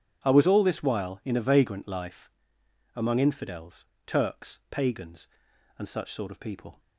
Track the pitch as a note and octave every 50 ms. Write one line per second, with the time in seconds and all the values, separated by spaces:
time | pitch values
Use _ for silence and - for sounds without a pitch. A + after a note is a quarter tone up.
0 | _ _ _ _ _ C3+ C3+ C#3+ C#3+ F3 G3 G#3+ G3 F#3+ E3+ - - C#3 A#2+ G#2
1 | F#2 F2+ F#2+ - _ C3+ A#2+ A#2+ A2 B2 C#3 C#3+ C3 - G2+ F#2+ - - F#2+ F#2
2 | F2+ F2 - - - _ _ _ _ _ _ _ _ _ _ _ _ _ _ A#2+
3 | A2+ A#2 A#2+ B2 C#3 D3 C#3 - A#2 G2 F2+ E2 E2 F2 - - _ _ _ _
4 | _ - - D3 A#2 G2 - _ - - - _ _ _ - - C#3 B2+ A#2 -
5 | F2+ E2 E2 E2 - _ _ _ _ _ _ _ _ _ _ - G#2 - - -
6 | - - - - G#2 F#2 G2 _ - A2+ G2+ - - G2+ - _ _ _ _